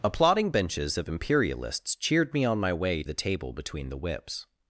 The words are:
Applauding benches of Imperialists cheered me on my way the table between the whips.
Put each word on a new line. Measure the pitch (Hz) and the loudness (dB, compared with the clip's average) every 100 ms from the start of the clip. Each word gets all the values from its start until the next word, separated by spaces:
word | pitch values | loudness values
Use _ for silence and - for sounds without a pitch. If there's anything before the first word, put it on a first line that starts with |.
Applauding | 107 - 165 208 208 | -2 4 6 6 4
benches | 110 90 - 73 - | 2 0 -2 -2 -2
of | 80 | -2
Imperialists | 82 - 147 90 62 60 - - | -4 2 2 2 -2 -4 -6 -6
cheered | - - 160 147 | -4 2 2 2
me | 143 | 2
on | 123 107 | 2 2
my | 95 | 0
way | 85 92 82 | 2 0 0
the | 78 | -2
table | 73 98 95 65 | -4 -2 -2 -4
between | 60 71 76 67 | -8 -8 -8 -6
the | 67 | -6
whips. | 85 69 - - - _ | -4 -4 -8 -14 -14 _